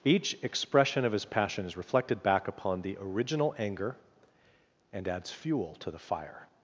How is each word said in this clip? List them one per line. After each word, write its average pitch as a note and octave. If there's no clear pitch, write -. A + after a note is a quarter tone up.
Each E3+
expression -
of A#2
his G#2
passion G2+
is F2
reflected A#2
back G2
upon F#2+
the F#2+
original B2
anger G#2
and F#2
adds F2+
fuel A#2
to -
the D#2+
fire. -